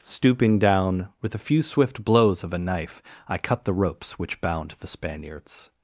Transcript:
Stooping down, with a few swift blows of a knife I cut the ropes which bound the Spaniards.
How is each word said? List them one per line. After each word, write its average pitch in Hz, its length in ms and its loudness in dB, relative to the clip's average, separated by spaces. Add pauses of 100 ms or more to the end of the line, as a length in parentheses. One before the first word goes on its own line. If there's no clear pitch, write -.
Stooping 127 540 2
down, 95 520 2 (100)
with 110 140 -4
a 104 100 -8
few 151 180 2
swift 131 420 -2
blows 110 380 4
of 87 120 -6
a 87 40 -4
knife 87 440 -4 (260)
I 87 100 -4
cut - 280 -2
the 98 80 0
ropes - 440 -2
which - 220 -6
bound 82 400 -4
the - 80 -12
Spaniards. 76 840 -12 (140)